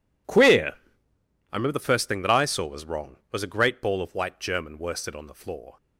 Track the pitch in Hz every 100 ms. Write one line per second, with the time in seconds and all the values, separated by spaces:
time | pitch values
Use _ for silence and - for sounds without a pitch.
0 | _ _ - 208 269 131 73 - _ _
1 | _ _ _ _ _ 104 131 143 - 120
2 | - 98 92 120 143 - 80 71 78 78
3 | 71 64 _ 104 98 101 120 - 107 95
4 | 87 98 92 _ - 90 76 78 85 82
5 | - 76 76 - 98 78 62 _ _